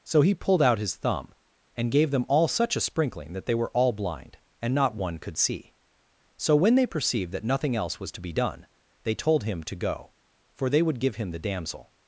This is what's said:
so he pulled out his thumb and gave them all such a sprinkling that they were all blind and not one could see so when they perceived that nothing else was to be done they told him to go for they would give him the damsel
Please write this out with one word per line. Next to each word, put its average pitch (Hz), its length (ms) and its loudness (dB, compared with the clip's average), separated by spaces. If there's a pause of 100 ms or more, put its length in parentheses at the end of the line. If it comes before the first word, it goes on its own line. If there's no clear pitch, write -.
so - 180 4
he 185 140 4
pulled 190 260 2
out 123 180 4
his 104 160 -4
thumb 95 380 -4 (420)
and 117 160 -2
gave 143 200 4
them 127 160 0
all 156 200 4
such - 280 0
a 147 60 0
sprinkling 82 520 -4
that 92 120 -6
they 117 100 0
were 117 160 -2
all 123 200 2
blind 95 460 -6 (240)
and 120 140 0
not 135 200 2
one 85 240 -4
could - 180 -8
see - 360 -4 (640)
so - 180 4
when 190 200 6
they 254 120 4
perceived 101 440 -2
that 92 120 -6
nothing 131 320 0
else 92 240 -4
was 90 140 -6
to - 80 -14
be 87 120 -6
done 87 360 -2 (360)
they 110 120 -2
told 156 280 2
him 98 220 -4
to - 100 -8
go 90 380 -4 (400)
for 131 160 -2
they 147 120 4
would 151 200 0
give 120 160 0
him 101 140 -4
the 82 80 -6
damsel 85 520 -6 (160)